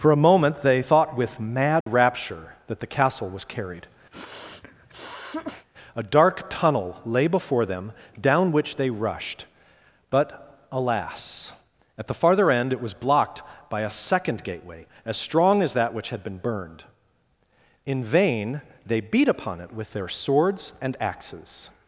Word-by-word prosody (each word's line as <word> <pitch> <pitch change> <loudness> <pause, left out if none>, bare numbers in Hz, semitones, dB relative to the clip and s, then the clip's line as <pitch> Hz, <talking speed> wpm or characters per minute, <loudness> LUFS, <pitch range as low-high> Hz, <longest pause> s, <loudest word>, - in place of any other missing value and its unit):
For 155 - +7
a 150 +1 +6
moment 150 -5 +5
they 130 -2 +5
thought 155 +1 +4
with 120 -1 -3
mad 130 +4 0
rapture 125 0 +1
that - - -7
the - - -9
castle 130 -7 0
was 95 +1 -10
carried. 90 -3 -10 2.1
A 115 - -5
dark 185 - +4
tunnel 130 - 0
lay 125 +4 +2
before 155 -9 +1
them, 95 +1 -7 0.3
down 165 +6 +4
which 150 0 0
they 135 -3 0
rushed. 110 -2 -5 0.6
But 140 0 -2
alas! 120 -7 -4 0.4
at - - -10
the - - -3
farther 185 +4 +5
end 125 +1 +2
it 130 - -8
was 115 -3 -6
blocked 140 +6 +1 0.3
by 105 - -3
a 110 -1 -3
second 120 - 0
gateway 85 -2 -11 0.2
as - - -4
strong 190 +5 +4
as 160 - +1
that 120 -1 0
which 110 0 -6
had 120 -5 -8
been 95 -1 -10
burned. 95 -6 -7 1.0
In 135 -2 -3
vain 130 - +1 0.3
they 115 +1 0
beat 245 - +3
upon 90 - -4
it 90 - -16
with 110 -1 -11
their 95 -4 -6
swords 160 - 0
and 130 -1 -4
axes. - - -7
130 Hz, 150 wpm, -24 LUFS, 110-150 Hz, 2.1 s, For